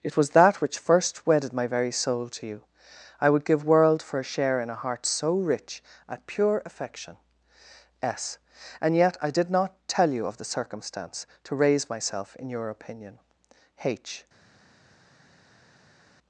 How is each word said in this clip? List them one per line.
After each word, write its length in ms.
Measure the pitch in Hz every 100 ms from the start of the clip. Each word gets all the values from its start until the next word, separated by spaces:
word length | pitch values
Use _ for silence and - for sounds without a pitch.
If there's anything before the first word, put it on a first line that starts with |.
It 140 | 160 156
was 140 | 143
that 320 | 165 185 -
which 180 | 147 -
first 480 | - 175 175 - -
wedded 240 | 156 135
my 160 | 127 123
very 240 | 123 123
soul 380 | 120 - 120 120
to 180 | - 113
you. 160 | 107 _ _ - - - -
I 100 | 143
would 140 | 147
give 220 | - 151
world 360 | 151 160 160 160
for 180 | - 139
a 40 |
share 380 | 131 - 135 127
in 80 | 120
a 60 |
heart 300 | 113 131 120
so 300 | - - 151
rich 480 | 185 175 123 - - _ - -
at 180 | 123
pure 360 | - - 208 208
affection! 520 | 180 - 127 - - 90 _ _ _ _ - - _ _
S. 360 | 127 107 - - _ - - -
And 160 | 160
yet 220 | 165 180 -
I 100 | 151
did 200 | 156 175
not 240 | 185 190 _ -
tell 240 | - 170
you 140 | 123 95
of 120 | 110
the 60 |
circumstance 840 | 110 - 117 107 - 101 85 - - _
to 120 | - 135
raise 340 | 143 143 -
myself 460 | 113 - 101 101 -
in 120 | 131
your 220 | 120 113
opinion. 480 | 107 - 113 101 113 _ _ _ _ _ _
H. 400 | 143 110 - - _ _ _ _ _ _ _ _ _ _ _ _ _ _ _ _ _ _ _ _